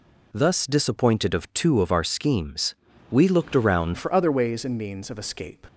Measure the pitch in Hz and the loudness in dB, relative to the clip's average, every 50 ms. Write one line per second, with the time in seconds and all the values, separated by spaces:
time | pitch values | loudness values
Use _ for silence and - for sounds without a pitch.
0 | _ _ _ _ _ _ - 104 135 175 185 - - - 135 147 - - 113 - | _ _ _ _ _ _ -2 0 2 2 2 0 -4 0 0 0 0 0 -2 2
1 | - 120 113 104 - 95 92 82 - _ _ - - 170 147 107 92 82 90 85 | 2 2 2 2 0 -2 -2 -2 -4 _ _ 0 0 2 4 2 2 2 2 0
2 | 82 - - - - 147 135 98 78 71 69 - - - - _ _ _ _ - | 0 0 -6 -2 0 0 0 0 -2 -4 -6 -6 -6 -6 -8 _ _ _ _ -20
3 | - - 110 127 175 190 185 170 160 - - 135 110 107 92 85 82 85 87 - | -12 0 2 4 4 4 4 0 0 2 0 2 4 4 4 4 2 0 -4 -4
4 | - - - 190 175 165 139 131 120 117 117 110 - 131 123 113 110 101 98 98 | -4 0 0 2 2 2 0 0 0 -2 -2 -6 -6 -6 -6 -4 -6 -8 -8 -10
5 | 98 - 117 107 101 - - - - - - _ - - _ | -12 -12 -12 -12 -10 -12 -10 -10 -12 -12 -14 _ -20 -20 _